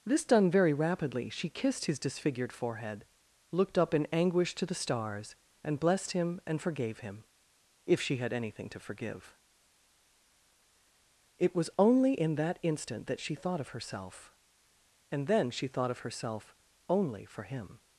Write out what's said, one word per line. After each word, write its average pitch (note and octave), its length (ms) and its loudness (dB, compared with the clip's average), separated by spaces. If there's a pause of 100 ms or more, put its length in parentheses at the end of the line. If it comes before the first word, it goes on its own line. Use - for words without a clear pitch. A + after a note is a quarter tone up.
This C#4 220 0
done G#3 240 8
very E3+ 240 6
rapidly, C#3 560 -2
she - 180 -6
kissed - 380 -2
his D#3 140 -2
disfigured B2+ 520 -2
forehead, A2 540 -6 (460)
looked F#3+ 260 0
up E3+ 160 4
in D3+ 180 2
anguish F3 440 2
to - 100 -2
the F3+ 100 -4
stars, G#2+ 600 -4 (280)
and D3+ 160 -2
blessed F3+ 340 0
him F3 340 -2
and D#3+ 120 -2
forgave C3+ 400 -4
him, G#2+ 240 -12 (600)
'if E3 160 4
she C#3+ 160 -2
had A#2+ 160 -2
anything A2+ 360 -6
to G2+ 100 -12
forgive.' G#2 560 -10 (2000)
It - 160 2
was E3 240 0
only C4 360 6
in D#3+ 240 2
that D#3+ 260 -2
instant D3 460 -2
that C3 120 -2
she - 160 -6
thought F3+ 240 -4
of C3 100 -8
herself, G2 600 -12 (800)
and C#3+ 160 -4
then G3 220 4
she C3+ 180 -4
thought B2+ 240 0
of - 80 -6
herself - 560 -8 (320)
only C#3 380 0
for - 180 -12
him. A#2 380 -10 (160)